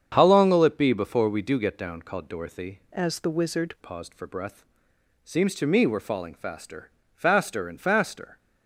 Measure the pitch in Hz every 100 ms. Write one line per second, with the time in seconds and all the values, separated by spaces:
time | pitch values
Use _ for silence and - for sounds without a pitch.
0 | _ - 175 196 190 175 156 - 139 104
1 | 101 123 107 104 101 135 104 - 92 80
2 | - 95 76 85 82 - 90 98 _ -
3 | 175 - 170 160 165 165 170 - - 87
4 | 82 _ 85 95 101 _ _ _ _ _
5 | _ _ - 160 190 - 147 202 190 104
6 | - 101 85 82 98 80 - 82 - _
7 | _ _ 160 196 - 107 87 85 180 214
8 | - - - - _ _